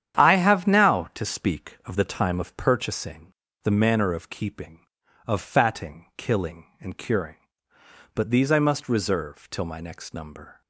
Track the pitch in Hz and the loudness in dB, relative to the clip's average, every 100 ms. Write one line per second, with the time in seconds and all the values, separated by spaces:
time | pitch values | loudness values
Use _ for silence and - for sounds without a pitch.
0 | _ - 147 185 185 196 185 202 202 101 | _ 4 6 6 4 4 4 4 6 2
1 | 80 - 107 - 104 78 - - - 95 | -4 -8 -8 -2 -2 -2 -10 -16 -6 -2
2 | 95 - 95 87 87 - - 123 - - | -2 0 0 0 -6 -2 0 0 -2 -8
3 | 82 80 85 _ _ _ 107 104 113 113 | -10 -14 -20 _ _ _ 0 2 4 2
4 | 98 82 - - 104 - 87 82 _ _ | 0 -2 -8 -8 -8 -8 -16 -16 _ _
5 | _ _ - 104 - 139 117 - 80 76 | _ _ -4 -4 0 2 2 -2 -14 -14
6 | _ - - 107 85 82 - _ 95 - | _ -12 -2 -2 -2 -10 -20 _ -12 -12
7 | - 107 80 - _ _ _ _ - - | -2 -2 -2 -14 _ _ _ _ -20 -20
8 | - - 110 123 135 151 147 139 - 117 | -10 -6 0 2 2 2 2 0 -2 -2
9 | 98 90 76 - - - 85 80 85 80 | 0 -2 -4 -14 -12 -8 -6 -6 -12 -14
10 | - - 78 76 - - | -12 -12 -12 -14 -20 -20